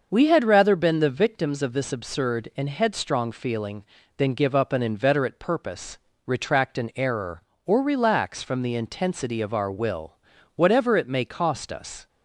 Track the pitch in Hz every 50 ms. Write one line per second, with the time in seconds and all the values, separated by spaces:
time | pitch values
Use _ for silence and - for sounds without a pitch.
0 | _ _ 185 226 285 311 339 311 240 220 214 196 202 208 202 165 175 165 160 156
1 | 156 147 123 139 202 233 - - 170 147 143 139 143 127 117 139 131 - 135 120
2 | - - - - 135 123 120 117 113 - _ - 139 143 139 - 226 226 196 -
3 | - - 151 123 117 117 110 - - 127 113 107 104 101 104 104 110 _ _ _
4 | _ _ _ - 139 135 127 117 147 135 127 139 135 _ 139 127 120 113 110 101
5 | 120 135 143 147 131 113 _ _ - - 170 - - 98 87 - - - - _
6 | _ _ _ _ _ - 127 120 - - 151 135 135 _ _ 135 117 113 _ -
7 | 131 131 120 107 98 87 85 - _ _ _ _ _ - 196 254 269 285 285 262
8 | 233 220 208 143 98 - - - - - 131 127 123 123 120 117 113 - - -
9 | 185 185 175 - - 120 117 113 107 101 117 107 101 98 98 98 113 110 95 80
10 | 78 80 _ _ _ _ _ _ _ _ _ - 165 180 220 269 226 240 226 180
11 | - 120 131 131 120 _ - - 180 160 139 - - - 80 - - - - -
12 | - _ _ _